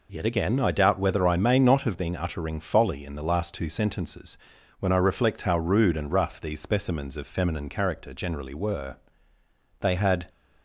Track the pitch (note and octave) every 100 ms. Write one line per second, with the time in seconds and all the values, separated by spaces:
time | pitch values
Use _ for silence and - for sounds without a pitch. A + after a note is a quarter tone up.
0 | _ E2+ G2+ A2 E2+ C3 A2 E2+ F#2+ F#2+
1 | F#2+ F#2+ F2+ F2 A2 B2+ B2+ C3+ A#2+ F2+
2 | E2+ F2 F2 - D#2+ D#2+ - G#2+ A2+ C#2+
3 | C#2+ C#2+ D#2 F2 E2+ - E2 - G#2+ G2+
4 | F2 - - - - - _ _ F#2+ F#2
5 | F#2 - A#2 A2 G2+ F2 E2 G2+ G#2 D#2
6 | D2 F#2 E2 - D#2+ D#2 - G2+ - D#2+
7 | C#2+ D2+ C#2+ - F2 D#2 D2 - G2 D#2+
8 | - - F#2 D2+ C2 D2 G#2 F2 C2+ -
9 | _ _ _ _ _ _ _ _ G2 F2+
10 | G2+ F2+ E2+ _ _ _